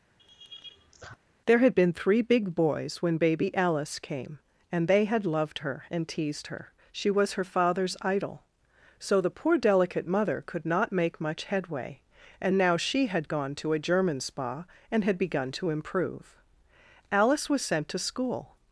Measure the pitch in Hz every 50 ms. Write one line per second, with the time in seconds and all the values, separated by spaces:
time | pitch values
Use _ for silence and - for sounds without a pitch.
0 | 92 _ _ _ _ _ 104 _ - - - - - - - - _ _ _ -
1 | - - - _ _ _ _ _ _ - 233 240 254 247 - 196 180 175 170 -
2 | - 190 208 240 220 - 240 247 208 190 165 - 165 151 131 131 131 147 - -
3 | - 170 165 156 170 165 160 160 196 196 - 190 180 175 160 147 147 - - -
4 | - - 156 135 123 - 151 - _ _ _ _ _ _ - 175 165 165 190 208
5 | 214 196 240 226 196 175 156 156 156 151 - - 147 143 127 151 - - - 170
6 | 165 - - - 156 147 151 - - - 147 - - - _ _ _ _ - -
7 | - 208 190 202 202 196 - - 185 185 - 185 175 175 180 190 185 180 - -
8 | - 190 190 202 165 135 - - _ _ _ _ _ _ _ _ _ - _ _
9 | - - 208 190 175 175 - - - 311 339 277 - 214 196 185 180 180 - 165
10 | - 165 180 208 220 185 135 127 - - - 170 156 160 165 180 226 - 202 180
11 | 170 170 - _ 160 151 160 - - - 208 190 185 - 160 131 - - 139 _
12 | _ _ _ _ - - - _ - 190 185 190 185 180 170 165 - - - 269
13 | 277 214 185 175 151 - 156 151 139 135 143 - - 156 156 156 147 170 180 185
14 | 190 180 147 131 - - _ - 135 120 123 147 180 _ - - _ _ - 226
15 | 185 214 196 180 190 165 - 147 131 131 135 - 190 170 156 151 - - - 185
16 | 165 127 131 - - - _ _ _ _ _ _ _ _ _ _ _ - - _
17 | _ _ 202 202 214 247 294 294 - - 294 254 - - 185 156 151 - - 180
18 | - - - - 254 247 175 - - - _ _ _ _